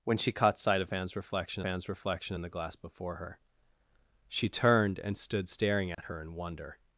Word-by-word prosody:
When 115 - +2
she - - +3
caught 105 -1 +5
sight 95 - +4
of 90 - -5
Anne's 95 -1 -3
reflection - - -4
Anne's 90 -1 -3
reflection - - -3
in 90 - -5
the 85 - -8
glass 85 -1 -6
before 90 -2 -9
her, 85 +1 -11 0.9
she - - 0
turned 110 -5 +6
and 100 -1 -4
stood 100 -3 -2
staring 100 -3 +1
at 85 0 -9
her 85 - -7
in 80 +1 -11
wonder. 85 -1 -9
90 Hz, 200 wpm, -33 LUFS, 85-100 Hz, 0.9 s, turned